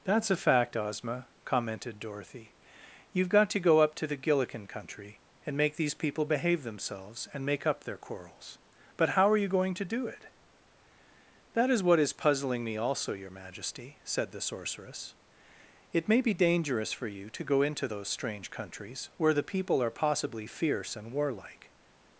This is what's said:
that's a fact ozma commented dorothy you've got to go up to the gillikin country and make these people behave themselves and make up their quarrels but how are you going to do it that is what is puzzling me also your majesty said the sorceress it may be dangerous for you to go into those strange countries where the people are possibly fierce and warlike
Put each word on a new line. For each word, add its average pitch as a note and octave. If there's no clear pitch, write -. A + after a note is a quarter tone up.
that's G3+
a F3+
fact B2+
ozma A#2
commented A2+
dorothy G#2+
you've F3+
got G#3
to G#3
go E3
up D3+
to D#3
the C#3+
gillikin C3
country G#2
and C#3+
make D3+
these D3
people D3+
behave D3+
themselves G#2+
and C3+
make C#3+
up D3
their G#2
quarrels -
but D#3+
how G3
are G#3+
you G3+
going F#3
to G3
do A3+
it -
that B3
is A#3
what F3
is D3
puzzling C3+
me A2
also A#2+
your G2
majesty F#2+
said A2
the G2+
sorceress G2
it E3
may A3+
be A3
dangerous E3
for -
you G2+
to -
go C#3
into C#3+
those G#2
strange G#2
countries G#2+
where D#3
the C#3+
people F3
are A#2
possibly A#2
fierce A#2+
and A2+
warlike C3+